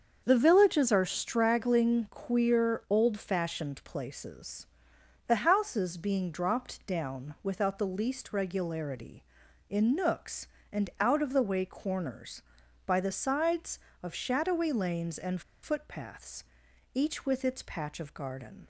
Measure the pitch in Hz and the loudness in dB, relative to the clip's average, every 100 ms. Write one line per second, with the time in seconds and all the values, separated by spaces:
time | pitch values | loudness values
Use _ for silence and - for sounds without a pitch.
0 | _ _ - 254 294 359 403 311 262 208 | _ _ 2 6 8 8 8 6 4 4
1 | - - - 233 226 233 240 240 233 240 | 2 -4 -2 2 2 2 4 4 4 2
2 | 220 - - 240 233 233 233 226 _ 208 | -2 -10 -2 2 4 4 2 -2 _ 4
3 | 233 214 - 180 165 - 147 143 - 151 | 4 0 -2 -2 0 -4 -6 -6 -10 -8
4 | 127 - 107 67 - - - _ _ - | -8 -10 -12 -12 -14 -16 -18 _ _ -20
5 | - _ - 226 262 403 403 226 180 175 | -20 _ 0 2 4 4 2 -2 -2 -4
6 | 202 196 180 156 180 240 - - - 175 | -2 0 -2 -2 0 0 -4 -16 -6 -4
7 | 139 131 139 - 196 190 202 196 196 185 | -4 -6 -10 -6 -6 -2 -2 0 -4 -2
8 | 226 262 - 202 190 190 170 160 147 127 | -4 -4 -6 -4 -2 -2 -2 -2 -4 -6
9 | 117 - _ - - - _ 208 220 302 | -10 -16 _ -20 -20 -20 _ 2 2 4
10 | 349 139 - - - - - 208 202 - | 2 0 -6 -12 -12 -20 -8 -4 -4 0
11 | 214 285 285 269 208 190 185 - 196 190 | 2 2 2 0 0 -2 -4 -6 -4 -4
12 | 160 98 - - _ - _ _ - 185 | -4 -8 -16 -18 _ -20 _ _ 0 0
13 | 190 190 269 285 330 339 - - - _ | 0 -4 -2 0 2 0 -6 -14 -16 _
14 | 175 - - 254 330 339 330 240 185 170 | -10 -8 -2 0 0 0 0 0 0 -2
15 | 170 151 180 180 - _ - 302 - - | -4 -4 -4 -4 -6 _ -4 -4 -4 -12
16 | 117 101 - - - _ _ _ _ 254 | -12 -14 -16 -16 -18 _ _ _ _ -2
17 | 302 - - 262 262 254 - - - - | -2 -2 -2 0 0 -4 -10 -6 -6 -8
18 | 147 - 139 131 117 - | -12 -8 -8 -8 -12 -16